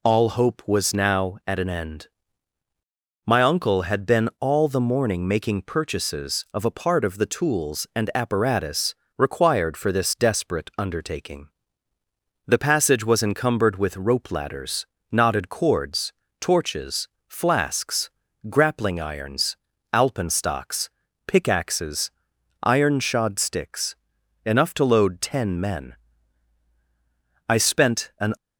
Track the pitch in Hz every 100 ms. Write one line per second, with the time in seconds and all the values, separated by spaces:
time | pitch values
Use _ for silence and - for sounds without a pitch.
0 | 113 113 113 110 123 - - 101 92 101
1 | 101 95 95 98 - 92 92 87 80 78
2 | - _ _ _ _ _ _ _ _ _
3 | _ _ - 120 127 175 117 95 85 101
4 | 98 117 113 _ 131 147 156 131 120 127
5 | 127 87 90 107 - 101 - 156 156 92
6 | - 76 69 - - 104 110 - 170 175
7 | 107 98 104 - 175 101 76 78 - 110
8 | 110 - 117 98 123 113 76 76 - -
9 | _ - 131 - 170 123 82 76 101 95
10 | - - 117 104 - 85 - - 98 87
11 | - 76 - 71 73 _ _ _ _ _
12 | _ _ _ _ - 120 143 151 - 127
13 | 110 113 107 101 127 117 110 95 98 95
14 | 95 123 - 82 71 69 65 - - _
15 | _ 127 117 104 87 - 165 92 71 -
16 | - _ _ _ - 175 - - 67 -
17 | - _ _ - 170 151 71 - - -
18 | - _ _ _ 107 127 156 - 104 87
19 | 78 73 69 69 - - _ _ _ 110
20 | 131 - 85 - 85 67 - - - _
21 | _ _ - 185 143 92 - - 80 73
22 | - _ _ _ _ _ - 131 147 143
23 | - 120 110 98 - 87 71 - - -
24 | _ _ _ _ 110 113 160 - 135 113
25 | 98 87 - 139 107 87 101 82 64 60
26 | _ _ _ _ _ _ _ _ _ _
27 | _ _ _ _ - 113 - - 131 117
28 | - _ 107 - _